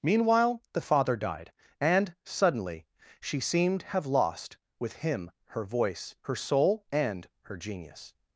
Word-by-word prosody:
Meanwhile, 230 Hz, +6 st, +4 dB
the 170 Hz, -, -1 dB
father 135 Hz, -5 st, +3 dB
died; 110 Hz, -, -6 dB, 0.3 s
and, 175 Hz, +4 st, +3 dB
suddenly, 95 Hz, -, 0 dB, 0.3 s
she 140 Hz, -, -3 dB
seemed 180 Hz, +6 st, +2 dB
have 190 Hz, -6 st, -2 dB
lost, 135 Hz, -11 st, 0 dB, 0.2 s
with 115 Hz, -3 st, -5 dB
him, 140 Hz, -, -3 dB, 0.2 s
her 115 Hz, -3 st, -6 dB
voice, 100 Hz, -6 st, -2 dB
her -, -, -4 dB
soul 200 Hz, +10 st, +2 dB
and 115 Hz, -12 st, -1 dB, 0.2 s
her 100 Hz, -, -11 dB
genius. 90 Hz, -3 st, -11 dB
140 Hz, 135 wpm, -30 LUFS, -, 0.3 s, Meanwhile